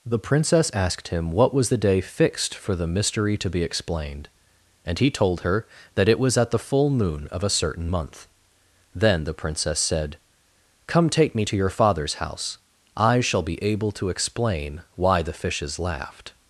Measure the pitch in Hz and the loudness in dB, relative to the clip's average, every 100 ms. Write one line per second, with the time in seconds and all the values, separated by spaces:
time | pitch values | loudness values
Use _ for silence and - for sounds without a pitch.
0 | 117 113 - 147 156 165 160 104 92 - | -4 -4 0 0 4 2 2 0 -2 -2
1 | - 87 82 87 127 139 120 120 101 95 | -4 -4 0 2 4 4 0 2 2 2
2 | - - 160 - - - - 87 85 87 | 0 0 0 0 -8 -6 -4 -2 0 0
3 | - - 104 104 95 85 82 - - 82 | -2 0 0 0 -2 -2 -2 -4 -4 -6
4 | 73 71 71 _ _ _ _ _ - 85 | -6 -10 -14 _ _ _ _ _ -6 0
5 | 139 - 98 87 90 104 - - - - | 0 2 0 2 0 -2 -4 -20 -6 2
6 | 98 113 131 123 117 117 - 139 147 135 | 4 4 4 2 2 0 0 2 2 2
7 | 95 73 73 90 98 - 80 - 85 87 | 0 -2 -8 -4 -2 0 -2 -2 -2 -2
8 | 78 - - _ _ _ _ _ _ 90 | -4 -12 -20 _ _ _ _ _ _ 2
9 | 110 87 78 76 80 78 - 80 - 82 | 4 4 0 -4 -6 -4 -4 -2 -2 -2
10 | 76 - _ _ _ _ _ _ - 170 | -2 -8 _ _ _ _ _ _ 0 2
11 | 165 160 147 113 104 101 95 - 107 85 | 4 4 2 2 0 0 0 4 4 4
12 | 73 - 78 - - - _ _ _ - | -4 -6 -8 -8 -10 -10 _ _ _ 0
13 | 110 123 120 98 87 107 104 104 107 - | 4 4 2 0 -2 -2 -2 -2 -4 -2
14 | 95 85 - - 117 82 73 76 - - | -4 -2 -4 -2 -2 -2 -6 -10 -14 0
15 | 92 90 80 - 90 - 73 76 87 76 | 2 2 0 -4 -6 -4 -6 -6 -6 -6
16 | - - - _ | -10 -14 -20 _